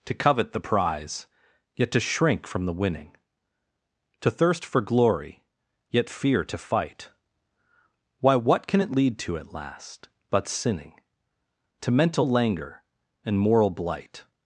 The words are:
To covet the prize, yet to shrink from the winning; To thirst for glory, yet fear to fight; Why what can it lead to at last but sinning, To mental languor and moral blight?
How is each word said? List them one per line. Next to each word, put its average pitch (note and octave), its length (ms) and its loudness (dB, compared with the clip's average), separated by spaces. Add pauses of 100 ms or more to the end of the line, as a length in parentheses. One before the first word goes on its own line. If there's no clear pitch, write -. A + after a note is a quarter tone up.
To - 80 -6
covet C3 380 2
the A2+ 80 -4
prize, E2 680 -2 (480)
yet B2 160 0
to B2+ 80 2
shrink - 480 0
from F#2 180 -4
the F2 80 -2
winning; F2 440 -4 (1040)
To A#2 100 2
thirst - 340 0
for - 160 0
glory, G#2 640 0 (480)
yet A#2+ 180 0
fear - 360 0
to - 120 -10
fight; - 520 -4 (1120)
Why C3+ 160 4
what B2 280 2
can G3 140 0
it D#3 180 -2
lead C3+ 240 2
to E2+ 180 -6
at - 160 -12
last - 560 -14 (200)
but G2 180 0
sinning, D#2 540 -6 (800)
To - 80 -4
mental D3+ 400 2
languor G#2+ 540 -2 (420)
and G#2 140 0
moral G#2+ 320 4
blight? E2+ 540 -8 (200)